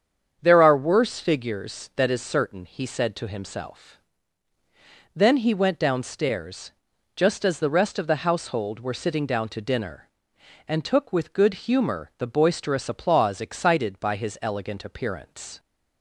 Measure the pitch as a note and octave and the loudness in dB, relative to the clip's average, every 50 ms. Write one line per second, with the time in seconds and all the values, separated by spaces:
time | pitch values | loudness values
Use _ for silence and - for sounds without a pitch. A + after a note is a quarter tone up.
0 | _ _ _ _ _ _ _ _ - E3+ F3 E3+ D#3+ D#3 D3 C3+ C3 D#3+ F3+ A3 | _ _ _ _ _ _ _ _ 4 6 8 10 10 8 6 6 2 2 4 4
1 | B3 - - - - - D#3 C3 A#2+ A#2+ G#2+ G2 F#2+ G#2+ - - - - _ - | 2 2 -4 -6 0 0 0 0 0 -6 -6 -6 -8 -10 -12 -14 -18 -10 _ 0
2 | C3 B2 B2+ A#2 - - - D3+ B2 - - F#2 F2+ - - - C3 A#2+ - - | 0 2 0 -2 -2 -2 0 0 0 0 -6 -14 -14 -12 -8 -8 -8 -6 -2 -2
3 | B2 A2+ G2+ - A#2+ G2+ G#2 G2+ G2 - - G2 E2 - - - - - - _ | -2 -2 -2 -6 -8 -6 -6 -8 -8 -8 -8 -10 -10 -10 -16 -20 -20 -20 -20 _
4 | _ _ _ _ _ _ _ _ _ _ _ _ _ _ _ _ _ - - - | _ _ _ _ _ _ _ _ _ _ _ _ _ _ _ _ _ -20 -20 -20
5 | _ _ _ D#3 G3 A#3 C#4+ C4+ A3 A#3+ G#3+ F3+ G3 F#3+ F3 _ D#3+ C#3+ C3 B2+ | _ _ _ 4 4 6 6 4 2 0 2 2 2 0 2 _ 0 0 0 0
6 | B2 - - - D#3+ C3+ A#2 F2+ D#2+ F2 F#2+ - - - _ _ _ _ _ _ | -4 -8 -6 -4 -2 -2 -2 -4 -6 -10 -14 -16 -16 -18 _ _ _ _ _ _
7 | _ _ _ - F3 G#3 - - - F#3+ D#3+ - D#3+ C#3+ C#3+ F3 G#3 - - - | _ _ _ 0 2 2 2 2 -2 -2 0 0 -2 0 2 2 2 2 -2 -6
8 | E3+ D3+ D#3 C#3+ - F3 E3+ E3+ - - - A#2 G#2 G2+ A2 A#2 A#2 B2+ B2 - | -2 -2 -2 0 2 0 0 0 -2 -4 -4 -4 -4 -4 -8 -6 -6 -6 -6 -2
9 | - F3 D3 D#3 D3 C3 B2+ A2+ A2+ G#2+ - A2+ G#2 C3+ C3 A#2+ G#2 F2 C#2+ - | -4 -2 -2 -2 -2 -2 -2 -2 -2 -4 -8 -8 -4 -2 -2 -2 -2 -6 -10 -16
10 | - _ _ _ _ _ _ _ _ - - - _ - D#3 D#3+ D3+ - - C#4+ | -20 _ _ _ _ _ _ _ _ -20 -20 -20 _ -4 -4 -4 -2 0 0 0
11 | C#4 - - E3+ D#3 - _ - G3 G#3+ - - - - B3 C4+ A#3 C#3 G2 E2 | 0 0 -2 -2 -2 -2 _ 2 2 2 2 -2 -4 0 0 0 2 0 -2 -4
12 | D#2 - _ _ B2+ A#2 - D3 D#3 E3+ E3+ - - D3+ C#3 C3 - - A#2 - | -8 -12 _ _ -8 -2 2 2 2 2 2 -2 -4 -4 -4 -2 -2 -6 -8 -4
13 | - F3+ E3 C#3+ A2+ G#2 G2 - A2+ - - - - F3+ E3+ D#3 B2 G2+ F#2 _ | 0 2 4 4 4 2 0 -6 -10 -10 -10 -2 2 2 2 2 0 -4 -6 _
14 | - G#2 G#2 G2+ A2+ G#2+ - - - A2+ G2+ G2+ F#2 - G#2 F#2+ - G2 _ - | -4 -4 -4 -2 -6 -8 -8 -6 -6 -4 -4 -4 -6 -8 -10 -10 -10 -14 _ -6
15 | C3 A2 F#2+ D2 - _ _ - - - - - _ _ _ _ _ _ _ _ | -6 -6 -6 -6 -12 _ _ -18 -18 -18 -18 -20 _ _ _ _ _ _ _ _